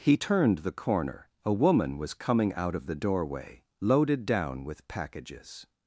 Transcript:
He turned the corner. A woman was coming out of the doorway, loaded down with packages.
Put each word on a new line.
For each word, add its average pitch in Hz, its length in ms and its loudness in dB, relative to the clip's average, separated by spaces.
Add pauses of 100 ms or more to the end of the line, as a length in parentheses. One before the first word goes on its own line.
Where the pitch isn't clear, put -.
He 147 140 6
turned 139 440 2
the 85 120 -4
corner. 78 580 -4 (160)
A 107 80 0
woman 98 460 2
was 76 160 -6
coming 113 400 2
out 87 220 -4
of 67 100 -6
the 78 80 -4
doorway, 76 680 -4 (160)
loaded 135 480 2
down 71 360 -2
with 76 240 -10
packages. - 800 -12 (180)